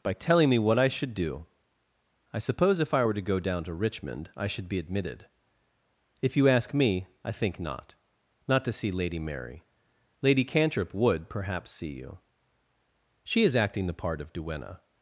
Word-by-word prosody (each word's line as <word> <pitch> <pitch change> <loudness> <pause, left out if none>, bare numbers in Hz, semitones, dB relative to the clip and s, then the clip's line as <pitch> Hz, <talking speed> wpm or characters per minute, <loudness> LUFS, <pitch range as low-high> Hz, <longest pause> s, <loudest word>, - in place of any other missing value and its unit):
"By 95 -3 -1
telling 165 - +5
me 125 - +6
what 110 +2 +4
I 130 - +7
should 130 -1 -4
do. 80 -4 -4 0.9
I 115 - -3
suppose 180 - +2
if 155 -1 -1
I 130 -4 +5
were 110 -2 +3
to 105 - -4
go 95 0 0
down 90 -2 -3
to 90 - -8
Richmond 105 -3 -5
I 100 0 -3
should 100 -2 -6
be 95 -1 -2
admitted." 90 +3 -6 0.9
"If 130 +1 0
you 140 -1 +7
ask 125 0 +4
me, 100 -10 +2 0.2
I - - -4
think - - -3
not; - - -8 0.5
not 130 0 +4
to 120 - 0
see 110 -2 -3
Lady 90 -2 -3
Mary. 65 -6 -9 0.6
Lady 135 -1 +5
Cantrip 150 - +1
would 95 -7 +2
perhaps 100 -4 -6
see 80 -4 -8
you." 65 -1 -14 1.0
"She 230 - +3
is 145 -11 +4
acting 100 -4 +1
the 85 - -3
part 80 -3 -5
of 80 +3 -14
duenna." 80 -3 -9
100 Hz, 185 wpm, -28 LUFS, 85-130 Hz, 1.0 s, I